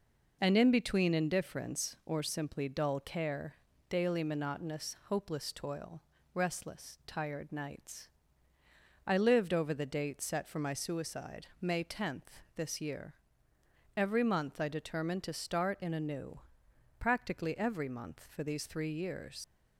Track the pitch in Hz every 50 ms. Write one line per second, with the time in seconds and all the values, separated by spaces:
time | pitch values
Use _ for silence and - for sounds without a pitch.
0 | _ _ _ _ _ _ _ _ 196 185 190 220 240 254 240 240 - - - 190
1 | 185 170 165 160 160 151 175 190 175 - - 147 - 120 135 - - - - -
2 | _ - 160 156 147 - - 165 156 143 - 147 143 135 139 - 151 143 139 139
3 | - - - 175 160 151 143 143 156 156 - _ _ _ _ _ _ _ - 175
4 | 175 180 170 170 160 151 151 147 147 143 143 - 180 160 156 151 - - - -
5 | - - 196 202 196 - 165 135 - - - - - 143 143 - - - 170 156
6 | _ _ _ _ _ _ _ 180 180 175 - - - 156 - - - - - _
7 | _ - - 160 156 147 143 143 156 151 156 147 143 139 - - _ - - -
8 | - - _ _ _ _ _ _ _ _ _ _ _ _ - - - _ _ _
9 | _ - 190 190 208 233 247 240 196 165 180 165 160 147 156 131 147 135 151 147
10 | 147 147 135 - - - 165 151 143 - - 165 147 143 139 - - - 170 165
11 | 160 - - 135 - - - - - - - - - 175 175 170 170 _ - -
12 | 214 165 131 - - - - - - _ _ - 160 151 - - 156 151 135 -
13 | - - - _ _ _ _ _ _ _ _ _ _ _ _ _ _ - _ 208
14 | 196 196 214 240 240 226 202 165 147 139 - - 156 151 147 156 - - - 160
15 | 160 165 180 190 - - 156 - - - - 170 180 190 202 - 185 170 160 156
16 | 156 147 147 131 - - - 139 - - - - _ - _ - - - _ _
17 | - 226 247 240 - - 175 - 170 160 156 - 208 240 220 165 143 131 127 120
18 | 120 85 - - - - - - 147 147 151 147 - - - 160 156 156 151 156
19 | 180 185 143 - - - - - - _ _ _ _ _ _